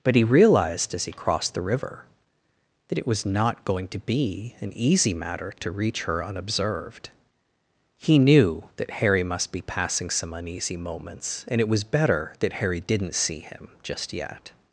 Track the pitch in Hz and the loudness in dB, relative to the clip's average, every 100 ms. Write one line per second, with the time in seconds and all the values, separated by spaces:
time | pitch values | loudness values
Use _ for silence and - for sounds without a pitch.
0 | 131 120 113 139 220 123 82 85 - 85 | 4 4 6 6 8 6 4 -4 -6 -6
1 | - - - 80 - - 90 127 - - | -8 -4 -2 0 -2 -4 -2 -4 -4 -12
2 | - _ _ _ _ _ _ _ _ - | -20 _ _ _ _ _ _ _ _ -4
3 | - 107 101 98 113 - - 92 95 98 | -2 -2 0 0 0 -2 -4 -4 -4 -8
4 | - 127 123 90 113 - 101 - 120 190 | -2 -2 -2 -4 -12 -10 -12 -2 2 2
5 | 110 82 85 85 87 - 87 95 110 - | 2 -2 -6 -8 -10 -8 -8 -2 -2 -2
6 | - 82 85 92 98 - 101 87 82 - | -4 -4 -4 -8 -6 -2 -2 -4 -8 -16
7 | - _ _ _ _ _ _ _ _ _ | -20 _ _ _ _ _ _ _ _ _
8 | - 151 131 151 98 80 - - - - | 4 6 10 8 8 0 -10 -8 -8 0
9 | 110 95 90 87 - 92 - - 87 - | 2 4 2 -4 -4 -6 -6 -4 -4 -4
10 | 87 - 82 85 85 87 - 90 87 85 | -4 -4 -6 -8 -8 -8 -6 -6 -6 -8
11 | 82 - - - - 117 110 107 104 151 | -10 -12 -10 -10 -4 0 2 0 0 0
12 | 156 80 78 - 95 - 98 87 - 110 | 2 2 -2 -4 -4 -2 -2 -2 -2 -2
13 | 92 - - 78 - - - _ - - | 0 -2 -4 -6 -12 -18 -20 _ -10 -8
14 | - 85 71 - - _ _ | -8 -8 -8 -12 -20 _ _